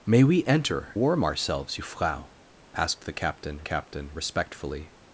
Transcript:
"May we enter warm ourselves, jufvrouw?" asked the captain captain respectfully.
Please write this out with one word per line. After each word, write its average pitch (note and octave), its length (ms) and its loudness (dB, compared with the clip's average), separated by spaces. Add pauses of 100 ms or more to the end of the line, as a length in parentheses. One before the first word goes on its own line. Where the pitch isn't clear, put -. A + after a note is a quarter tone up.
"May A#2 180 8
we D#3+ 220 6
enter B2 520 0
warm C3+ 280 2
ourselves, D2+ 520 -2
jufvrouw?" D2+ 540 -4 (440)
asked - 300 -4
the - 80 -6
captain D2+ 480 -6
captain D2 520 -6
respectfully. D2+ 800 -6 (220)